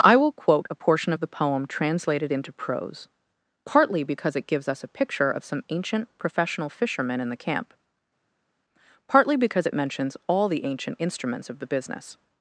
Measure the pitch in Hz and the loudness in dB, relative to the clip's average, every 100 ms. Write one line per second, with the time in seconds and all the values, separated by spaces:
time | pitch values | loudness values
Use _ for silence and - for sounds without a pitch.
0 | 185 247 302 - - 151 - 165 - 160 | 8 8 4 2 2 2 0 -2 2 2
1 | - 160 160 - 147 135 135 - 151 165 | 2 -2 -4 0 0 0 -4 -2 0 0
2 | - 147 147 139 139 - - 127 - - | 0 -2 0 -2 -4 -10 -6 -4 -6 -12
3 | - _ _ _ _ _ - 285 311 180 | -20 _ _ _ _ _ 2 4 4 0
4 | 143 143 160 139 - 147 139 135 - - | -2 -4 -2 -4 -2 -2 -2 -6 -10 -4
5 | 269 - 139 - - 143 - 165 185 220 | -4 0 0 0 -6 -8 -4 -6 -4 -4
6 | 220 _ 165 - 170 - 147 - 233 - | -6 _ -4 -2 -2 -4 -8 -4 -4 -2
7 | 127 127 123 120 - 143 - _ _ _ | -4 -4 -4 -6 -2 -2 -4 _ _ _
8 | _ _ _ _ _ _ _ _ _ _ | _ _ _ _ _ _ _ _ _ _
9 | - 269 269 285 240 185 165 143 139 - | 4 4 6 2 2 2 0 -2 -2 -2
10 | 135 - - 185 208 160 139 131 - - | -6 -4 -2 0 2 -2 -4 -6 -8 -4
11 | 170 - 127 120 - 127 131 139 - - | -6 -4 -6 -6 -10 -14 -4 -4 -4 -12
12 | - - _ _ | -12 -20 _ _